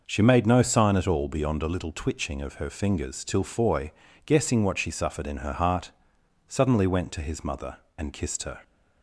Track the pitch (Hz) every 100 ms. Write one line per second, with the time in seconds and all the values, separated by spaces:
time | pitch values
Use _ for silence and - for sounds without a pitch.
0 | - - 110 127 107 123 120 117 107 98
1 | 95 78 71 80 73 78 78 90 82 -
2 | 131 - - 71 69 - 71 - 101 92
3 | 67 - - 95 92 - 117 76 76 _
4 | - - - 147 - 117 98 87 - -
5 | 80 - 73 71 69 73 87 90 - _
6 | _ _ _ _ _ - 131 117 95 92
7 | 82 - 76 78 73 65 65 - _ -
8 | 73 - 76 - - - _ _ _ _